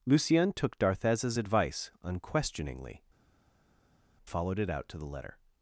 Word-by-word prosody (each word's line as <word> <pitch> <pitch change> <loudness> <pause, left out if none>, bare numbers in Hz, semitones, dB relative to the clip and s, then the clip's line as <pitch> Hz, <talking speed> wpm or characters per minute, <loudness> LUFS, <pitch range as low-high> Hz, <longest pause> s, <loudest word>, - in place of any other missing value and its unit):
Lucien 160 +6 +6
took 140 -7 -3
d'Arthez's 115 +5 +2
advice 110 -4 +1
unquestioningly, 80 - -4 1.2
followed 95 +4 -2
it 105 -3 0
out 70 -7 -5
to - - -11
the 75 - -9
letter. 70 -2 -11
95 Hz, 120 wpm, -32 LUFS, 80-125 Hz, 1.2 s, Lucien